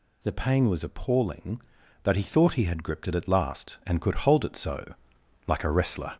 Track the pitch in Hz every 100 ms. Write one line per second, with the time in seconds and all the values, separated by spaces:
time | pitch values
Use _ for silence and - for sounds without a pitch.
0 | _ _ 107 95 131 135 120 85 80 -
1 | - 127 101 71 - 117 - _ _ _
2 | 101 98 98 156 170 - 92 80 80 78
3 | - 85 87 92 69 67 - - - 82
4 | - - - 151 - - - 71 - -
5 | _ _ _ _ - 76 78 82 85 -
6 | 69